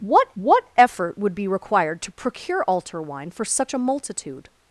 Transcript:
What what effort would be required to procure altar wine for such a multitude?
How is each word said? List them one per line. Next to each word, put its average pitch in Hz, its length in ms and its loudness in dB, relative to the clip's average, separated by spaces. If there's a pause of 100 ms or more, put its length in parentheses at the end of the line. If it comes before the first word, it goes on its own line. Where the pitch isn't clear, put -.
What 311 340 4
what 285 300 4 (120)
effort 220 400 2
would 196 160 -2
be 196 140 -4
required 185 560 0
to - 80 -12
procure - 540 -4
altar 170 360 -4
wine 143 300 -10
for - 120 -8
such - 300 -2
a 269 60 -2
multitude? 247 720 -6 (220)